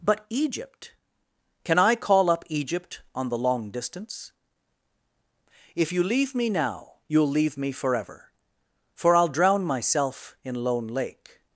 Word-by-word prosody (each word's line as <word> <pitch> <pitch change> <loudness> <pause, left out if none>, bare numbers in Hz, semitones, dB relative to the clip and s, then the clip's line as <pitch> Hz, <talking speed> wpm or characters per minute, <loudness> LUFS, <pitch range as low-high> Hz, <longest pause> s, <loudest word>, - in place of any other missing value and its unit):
But 210 +3 +1
Egypt! 305 - -4 0.7
Can 165 -1 +1
I 205 +6 +7
call 195 -6 +4
up 170 0 +2
Egypt 160 +4 -5
on 130 -1 -4
the 120 - -2
long 125 -3 -1
distance? 180 - -8 1.4
If 170 0 0
you 180 -1 +2
leave 260 +8 0
me 240 -2 0
now, 175 -8 -3
you'll 155 -1 +3
leave 150 0 +1
me 140 0 -3
forever, 125 -6 -4 0.6
for 170 0 +4
I'll 170 0 +6
drown 185 +6 +3
myself 135 -2 -1
in 130 -2 -7
Lone 120 -1 -2
Lake." 125 +3 -7
160 Hz, 140 wpm, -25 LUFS, 130-195 Hz, 1.4 s, I